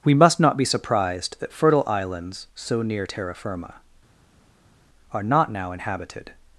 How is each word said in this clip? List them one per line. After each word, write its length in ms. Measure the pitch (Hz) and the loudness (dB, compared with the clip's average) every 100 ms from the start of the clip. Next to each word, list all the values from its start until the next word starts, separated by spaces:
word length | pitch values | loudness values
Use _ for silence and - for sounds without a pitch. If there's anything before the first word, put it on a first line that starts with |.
We 120 | 151 | 4
must 240 | 143 165 - | 8 6 8
not 180 | 156 139 | 2 4
be 80 | |
surprised 720 | 127 120 - 110 92 90 - - | -2 -2 0 0 0 -4 -10 -10
that 120 | - | -12
fertile 300 | - 156 147 | 2 4 4
islands, 640 | - 101 95 90 87 101 - | 2 -2 -4 -8 -10 -14 -18
so 260 | - - 117 | -18 -6 -4
near 240 | 113 104 | -2 -4
Terra 320 | 95 - 90 | -6 -6 -8
Firma, 480 | 87 107 90 82 - _ _ _ _ _ _ _ _ _ _ _ _ _ | -8 -8 -8 -12 -18 _ _ _ _ _ _ _ _ _ _ _ _ _
are 100 | 110 | -6
not 280 | 104 147 160 | 2 2 2
now 200 | 104 92 | -4 -8
inhabited. 600 | 90 - 92 90 - - - _ | -8 -6 -8 -8 -14 -18 -20 _